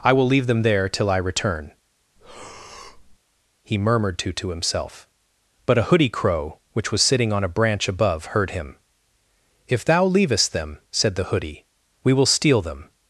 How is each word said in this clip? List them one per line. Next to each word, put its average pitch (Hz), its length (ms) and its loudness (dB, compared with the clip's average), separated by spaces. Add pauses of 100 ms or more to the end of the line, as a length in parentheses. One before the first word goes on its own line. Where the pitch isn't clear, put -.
'I 131 100 4
will 131 140 4
leave 131 200 2
them 113 160 0
there 98 260 2
till 104 200 0
I 95 80 2
return,' 90 540 -4 (1900)
he 107 140 -4
murmured 104 420 0
to 92 140 -6
to 95 160 -8
himself, - 580 -6 (600)
but 117 120 4
a 104 60 2
hoodie 165 240 4
crow, 80 500 -2 (140)
which - 180 -4
was 104 120 0
sitting 120 280 2
on 101 140 0
a 92 40 -4
branch 107 400 0
above, 92 380 -2
heard 98 240 -2
him. 71 260 -10 (920)
'If 123 160 0
thou 170 200 4
leavest 185 480 2
them,' 76 260 -6 (120)
said 104 260 -2
the 95 80 -2
hoodie, 80 420 -6 (360)
'we 131 120 4
will 131 120 4
steal 131 360 4
them. 73 260 -10 (220)